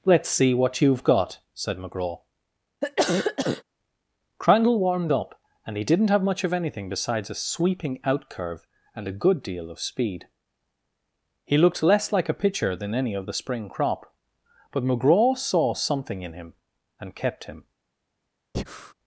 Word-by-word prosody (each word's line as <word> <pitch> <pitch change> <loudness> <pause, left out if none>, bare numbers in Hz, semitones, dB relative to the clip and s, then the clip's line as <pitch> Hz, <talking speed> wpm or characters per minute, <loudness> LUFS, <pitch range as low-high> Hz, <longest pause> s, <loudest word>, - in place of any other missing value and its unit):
"Let's 180 -4 +5
see 130 -1 +4
what 130 0 +1
you've 135 -3 +4
got," - - +2
said - - -4
McGraw. 90 -1 -6 2.2
Crandall 230 -1 +5
warmed 180 -4 +1
up, 140 - -1 0.3
and 110 -2 -7
he 105 - -2
didn't 175 - +3
have 200 -1 +4
much 195 0 0
of 180 -1 -1
anything 150 - -3
besides 105 +2 -2
a - - -8
sweeping 170 -6 -1
outcurve 95 - -4 0.3
and 105 - -9
a 95 +1 -7
good 180 -7 +3
deal 90 -5 -7
of 85 - -14
speed. 105 -9 -4 1.2
He 145 - +2
looked 175 +1 +4
less 205 +5 +4
like 185 -4 +1
a - - -2
pitcher 195 - 0
than 105 +4 -5
any 125 -4 -1
of 100 -1 -5
the - - -7
spring 115 -6 -4
crop, - - -3 0.6
but 140 - -2
McGraw 155 - +4
saw 255 -11 +1
something 135 -10 -2
in 85 -2 -9
him 85 -2 -14 0.5
and - - -12
kept - - -4
him. - - -15
130 Hz, 150 wpm, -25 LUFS, -, 2.2 s, Let's